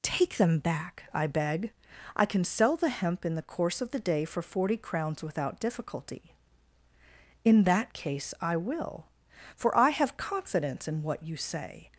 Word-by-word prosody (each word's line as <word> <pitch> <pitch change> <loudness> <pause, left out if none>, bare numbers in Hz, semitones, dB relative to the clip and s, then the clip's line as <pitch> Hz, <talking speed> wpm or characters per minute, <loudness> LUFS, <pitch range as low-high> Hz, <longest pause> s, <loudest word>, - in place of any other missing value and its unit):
"Take 360 -1 +2
them 165 -7 +5
back, 165 +2 -3
I 155 - +1
beg. 155 +8 -1 0.4
I 210 - +6
can 200 -3 +1
sell 225 - +4
the 335 -1 +1
hemp 180 -7 -2
in 165 -1 -1
the 160 - -3
course 175 +4 -2
of 250 -1 -4
the 275 - -2
day 165 -7 0
for 175 +2 -5
forty 190 +5 -1
crowns 155 -6 -4
without 150 -3 -4
difficulty." 240 0 -7 1.1
"In 220 -2 +9
that 190 +6 +3
case 140 -2 -5
I 170 0 +1
will, 270 - -5 0.5
for 235 -2 +1
I 260 +5 +8
have 285 -2 +1
confidence 180 - -3
in 155 0 -3
what 155 +1 -4
you 160 -1 -7
say." - - -6
175 Hz, 170 wpm, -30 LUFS, 155-230 Hz, 1.1 s, In